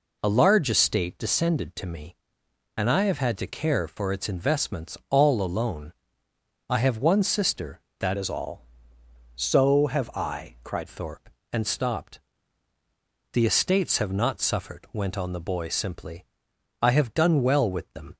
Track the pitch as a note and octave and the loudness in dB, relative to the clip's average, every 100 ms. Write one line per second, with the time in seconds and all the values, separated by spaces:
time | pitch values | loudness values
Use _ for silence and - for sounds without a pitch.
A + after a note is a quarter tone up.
0 | _ _ G#2+ G#2+ E3+ G#3+ C3+ - - G#2 | _ _ 0 4 6 4 2 2 2 0
1 | F2+ - A2+ - E3+ D3+ E2 - F2 D#2+ | -2 -4 -4 0 2 0 -4 -6 -8 -8
2 | D#2+ _ _ _ _ _ _ - G#2+ D3+ | -12 _ _ _ _ _ _ -2 0 2
3 | G#3 D#3 B2+ A2+ F#2+ - D#3+ A#2 E2 - | 0 0 -2 -2 -6 -4 0 0 -2 -4
4 | G2 G2 - F#2 A2 D3+ - E2+ E2 - | -4 -2 -4 -2 -2 0 -2 -6 -8 -14
5 | _ C#3 D3 A#2 F#2 F#2+ A#2 D2+ D2+ _ | _ 4 4 4 0 0 -2 -4 -10 _
6 | _ _ _ _ _ _ - B2 C3 A2 | _ _ _ _ _ _ -4 0 2 2
7 | C#3 G3+ G3 - G3 - D#2 - _ _ | 2 2 2 0 -2 -2 -8 -10 _ _
8 | F#2 G2+ G2 D2 C#2+ E2+ - - - - | -2 -2 -2 -4 -6 -10 -18 -20 -20 -20
9 | - - - - - C#3 C3+ C#3+ D3 C#3 | -20 -20 -20 -8 2 4 4 4 2 -2
10 | A#2+ G2 D#2+ D2 - - - F2+ E2 - | -4 -6 -6 -6 -10 -18 -8 -6 -6 -8
11 | E2 D2+ - _ _ A#2 G#2+ - B2 G2+ | -8 -8 -18 _ _ -4 -2 -2 -2 -4
12 | - - _ _ _ _ _ _ _ _ | -8 -20 _ _ _ _ _ _ _ _
13 | _ _ _ B2 A2+ - - G3 E3 - | _ _ _ 0 2 2 2 2 2 0
14 | G2 F#2+ B2 - - G2+ - - - G#2 | 0 2 0 0 -2 -2 -4 -18 -8 -4
15 | G2 G2 F2+ F2+ F2+ F2+ E2 - G2+ E2+ | -2 -2 -4 -4 -2 -4 -2 -4 -4 -6
16 | D#2+ E2+ _ _ _ _ _ _ B2 C3 | -10 -12 _ _ _ _ _ _ 4 4
17 | B2 - F3 D#3 B2 C#3+ A2 F#2 - - | 2 2 4 4 4 2 2 -2 -6 -14
18 | D2+ | -14